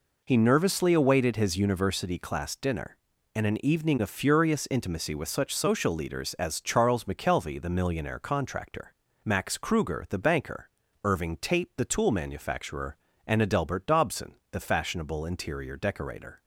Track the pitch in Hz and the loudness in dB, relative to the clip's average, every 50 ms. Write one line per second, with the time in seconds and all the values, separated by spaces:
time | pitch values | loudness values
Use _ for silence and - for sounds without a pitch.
0 | _ _ _ _ _ - 135 117 110 120 131 156 180 196 - - 180 180 170 160 | _ _ _ _ _ 4 4 6 8 8 6 6 4 2 0 2 4 4 6 6
1 | 139 131 135 139 120 123 110 113 110 98 85 95 101 101 95 85 95 98 92 - | 6 6 6 6 4 2 2 2 0 0 2 2 2 2 2 2 2 0 0 -2
2 | - 90 90 85 - - - 78 71 - - _ - 139 123 82 - - - _ | -4 -4 -6 -6 -4 -4 -4 -4 -4 -6 -8 _ -4 -2 -2 -2 -6 -10 -14 _
3 | _ _ _ _ _ _ _ 110 107 104 107 - - 139 160 165 156 160 147 123 | _ _ _ _ _ _ _ 0 0 2 0 2 2 0 0 2 2 2 2 2
4 | 104 - - - - 139 147 156 165 160 156 139 - - 139 123 - 92 82 - | 0 -2 -4 0 2 4 4 4 4 2 0 -2 -2 -2 -2 -2 0 -2 -4 -4
5 | - - 76 73 78 - - - 139 - - - - 196 220 - - 120 85 80 | -4 -4 -4 -4 -4 -4 -2 -4 -2 -2 -2 -2 0 0 0 0 0 -2 -2 -2
6 | 73 64 65 65 67 - - - 87 80 - - _ - - 120 117 123 123 113 | -4 -6 -6 -6 -6 -6 -4 -4 -4 -4 -4 -6 _ 0 2 4 4 4 2 0
7 | - - 95 - - 180 180 147 87 80 69 69 78 87 87 90 90 90 85 80 | -2 -6 -8 -2 0 2 2 2 0 -2 -8 -6 -4 -2 0 2 2 0 0 -2
8 | 76 67 64 62 - - 143 143 135 - - - - - - - - - _ _ | -4 -6 -8 -10 -6 -4 -4 -4 -4 -4 -6 -8 -10 -8 -14 -14 -14 -14 _ _
9 | _ _ _ _ _ 110 104 95 - - - - - - 220 226 196 - 80 58 | _ _ _ _ _ 0 0 0 0 -2 -8 -6 -2 0 2 2 2 0 -4 -6
10 | - - - 92 101 151 170 151 - - - - - _ _ _ _ _ _ _ | -4 -6 -6 0 2 2 2 2 -2 -4 -12 -12 -12 _ _ _ _ _ _ _
11 | - 101 95 80 87 82 82 - - - 180 175 180 _ _ - 120 _ - - | 0 0 2 2 0 -4 -4 -6 -2 0 0 0 0 _ _ -4 -2 _ 0 2
12 | 226 196 117 90 73 71 69 69 - - 64 64 - - 76 71 69 71 - _ | 2 2 2 0 -2 -4 -8 -8 -6 -6 -6 -6 -8 -8 -6 -6 -6 -8 -8 _
13 | _ _ _ _ _ - 110 110 110 95 104 92 82 78 90 95 - - 156 165 | _ _ _ _ _ 0 2 2 4 4 2 0 2 0 -4 -4 0 2 4 4
14 | 151 - - - - - - _ _ _ - 95 - - 101 82 78 - - 87 | 4 2 -2 -8 -10 -12 -16 _ _ _ -8 -8 -2 0 0 0 0 -2 -4 -6
15 | 78 71 80 76 78 82 90 - - - 71 69 67 64 67 - - 101 - - | -4 -4 -4 -4 -4 -4 -6 -6 -6 -8 -8 -8 -8 -10 -10 -4 -4 -4 -4 -4
16 | 78 67 57 - - - - _ _ | -8 -8 -8 -10 -14 -16 -18 _ _